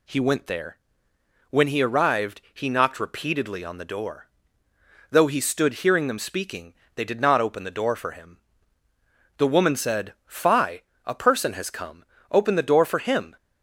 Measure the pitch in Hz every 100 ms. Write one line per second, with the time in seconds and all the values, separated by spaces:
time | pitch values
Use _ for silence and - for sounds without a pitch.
0 | _ 139 131 139 - 85 80 - _ _
1 | _ _ _ _ _ 135 147 143 127 131
2 | 165 113 104 - _ - 139 127 131 -
3 | 104 - 147 156 107 95 85 87 87 98
4 | 104 73 - _ _ _ _ _ _ _
5 | _ 151 151 139 - - 151 127 185 180
6 | 143 107 - 190 190 92 85 _ _ -
7 | 110 117 143 131 113 104 92 92 113 117
8 | 85 82 85 85 _ _ _ _ _ _
9 | _ _ _ - 143 156 175 135 123 110
10 | 101 _ _ - 170 233 92 87 _ _
11 | - - 247 254 139 95 95 - 87 82
12 | _ _ _ 196 208 185 143 147 160 165
13 | - 262 82 _ _ _